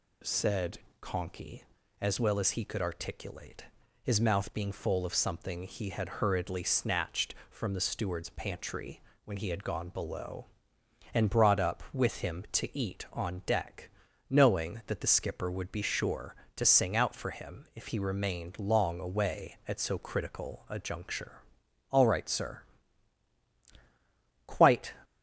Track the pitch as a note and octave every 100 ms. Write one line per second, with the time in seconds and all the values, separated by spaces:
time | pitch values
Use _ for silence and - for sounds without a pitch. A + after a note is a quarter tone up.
0 | _ _ - - A2 G2 F2 - - _
1 | - F2+ F2+ - - - - _ _ _
2 | G#2 - A#2 G2+ F#2+ - G2+ G#2 F2 -
3 | - - - D2 - - - _ _ _
4 | - G#2 A#2 G2 - A2 G2+ - A2 F#2
5 | F2+ - - E2+ - F2 F2+ - G2+ -
6 | F2+ - G#2 F#2 F2 F#2 F2 - - F2+
7 | - - - - - - G#2 G2 - -
8 | G2+ E2+ - - G#2+ F2+ - C#2+ A1+ D2+
9 | - _ - G2+ G2 F2 - E2+ F2 F#2
10 | E2 D#2+ - F#2 - _ _ _ _ _
11 | - A#2+ G#2+ A#2 G#2+ G2+ F2 - - C3
12 | B2 - F#2 E2+ - - - D3 G#2+ -
13 | - - F#2 F2+ - G#2 - - - -
14 | _ _ _ C#3 C3+ F2+ D#2+ A2+ - G#2
15 | - - - - F2+ F#2 F2+ G#2+ - -
16 | F#2+ C#2+ C2 - - - A2+ - F2+ G#2+
17 | A#2+ - F#2 - - G2 - - - A2
18 | G2 G2 G2+ F2 E2+ - G2+ A2 F2 F2
19 | F2+ F#2+ G2 D#2 F2 - - G#2+ - F#2
20 | - G2 D#2 - C2+ A1+ - A2 - E2
21 | E2+ - - - - _ _ _ _ C3+
22 | A#2+ F2+ - - F2+ - - _ _ _
23 | _ _ _ _ _ _ - - - _
24 | _ _ _ _ - - D#3 B2 - -
25 | - _